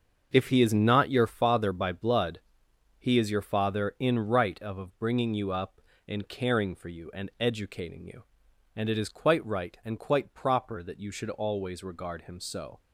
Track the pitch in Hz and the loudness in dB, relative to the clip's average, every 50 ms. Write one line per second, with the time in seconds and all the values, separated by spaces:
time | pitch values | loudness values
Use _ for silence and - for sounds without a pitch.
0 | _ _ _ _ _ _ - 131 - - 131 127 120 110 107 107 107 113 123 135 | _ _ _ _ _ _ 4 4 4 6 6 6 6 6 6 4 6 6 6 6
1 | 131 - 131 123 117 - - - 120 117 120 117 107 98 92 90 101 92 90 85 | 4 4 4 4 4 2 2 0 2 4 4 4 2 -2 -2 -2 -2 -4 -4 -2
2 | - 113 120 113 92 82 78 - _ _ _ _ _ _ _ _ _ _ _ _ | 0 0 2 2 0 -2 -6 -12 _ _ _ _ _ _ _ _ _ _ _ _
3 | - 127 123 120 110 101 104 104 98 - - 101 98 101 95 104 101 101 - _ | -2 2 2 2 2 2 -2 -4 -2 0 0 2 2 2 0 0 -2 -2 -4 _
4 | 127 127 123 117 107 104 117 127 120 98 87 - - 104 95 95 95 90 _ _ | 0 0 2 0 0 2 2 2 2 2 -2 -8 -10 -10 -8 -8 -10 -12 _ _
5 | 113 113 120 123 120 113 110 104 101 95 92 92 95 - _ _ _ _ _ _ | -4 -2 0 0 0 0 0 -2 -2 -2 -2 -4 -4 -6 _ _ _ _ _ _
6 | _ - 104 104 101 _ - - 123 123 120 113 104 95 82 - - 87 87 82 | _ -8 -8 -8 -8 _ -8 -4 0 2 2 2 2 0 -4 -8 -12 -14 -12 -12
7 | 82 - - 95 98 - _ _ 117 120 113 104 101 - - - 90 82 90 87 | -14 -12 -10 -10 -10 -10 _ _ -2 -2 0 -2 -10 -10 -8 -10 -10 -10 -10 -14
8 | 87 90 - 117 - _ _ _ _ _ _ _ _ _ _ 110 110 110 110 110 | -16 -16 -16 -18 -20 _ _ _ _ _ _ _ _ _ _ -4 -2 -2 0 -2
9 | 107 - _ - - 151 165 151 - 107 107 92 90 87 - _ _ 110 113 110 | -2 -4 _ 0 2 2 2 2 0 -4 -6 -4 -6 -8 -12 _ _ -8 -8 -8
10 | - - 143 139 156 - _ - - 135 131 123 - - 92 87 87 92 - - | -2 0 0 0 0 -4 _ -4 0 0 0 0 0 -4 -12 -10 -10 -12 -12 -10
11 | 101 101 98 - 113 107 - - 107 107 104 101 95 92 90 87 95 95 85 82 | -10 -10 -8 -8 -8 -8 -6 -4 -4 -2 -2 -2 -4 -6 -8 -8 -10 -12 -12 -10
12 | 92 87 85 82 - - 87 90 - - - 92 78 62 - _ _ _ | -10 -10 -10 -10 -12 -14 -14 -12 -12 -10 -10 -10 -10 -12 -16 _ _ _